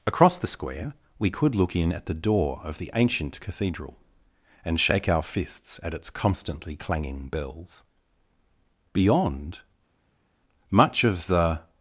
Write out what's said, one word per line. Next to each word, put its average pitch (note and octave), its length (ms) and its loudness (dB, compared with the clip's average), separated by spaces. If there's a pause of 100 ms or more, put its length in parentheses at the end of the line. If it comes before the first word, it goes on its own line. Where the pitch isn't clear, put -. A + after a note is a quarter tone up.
Across - 320 4
the - 80 -2
square D#2 460 -4 (260)
we G#2 100 2
could C#3 260 0
look F#2 200 2
in E2 160 4
at E2 160 -6
the F2 80 -4
door D#2+ 480 0
of D2+ 160 -8
the F2 160 -8
ancient A#2 440 0
Cathedral, F2 600 -6 (680)
and D#2+ 140 0
shake - 280 2
our E2 140 4
fists - 640 -6
at E2+ 100 -6
its D#2+ 160 -6
constantly E2 680 -2
clanging C#2 520 -6
bells. D2+ 560 -8 (1080)
Beyond, F#2 680 0 (1120)
much B2 340 4
of F#2+ 220 2
the E2+ 360 2 (180)